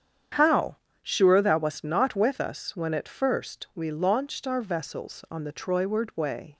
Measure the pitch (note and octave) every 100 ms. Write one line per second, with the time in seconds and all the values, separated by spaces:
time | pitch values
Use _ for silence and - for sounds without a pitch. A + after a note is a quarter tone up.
0 | _ _ _ - D#4 A3+ - - _ _
1 | - - F#3 F#3+ G3+ D#3+ D3+ - D3+ E3+
2 | B3+ G3 A#3 C4 - - - - E3 D#3+
3 | - - C4+ D#3 - - - - D#3+ D3+
4 | F3+ A3+ C#4+ - C4+ B3+ G3+ E3 - C3
5 | - - - E3 D3 - - F3+ G3 G#3+
6 | A3+ - D3 A#2+ D3+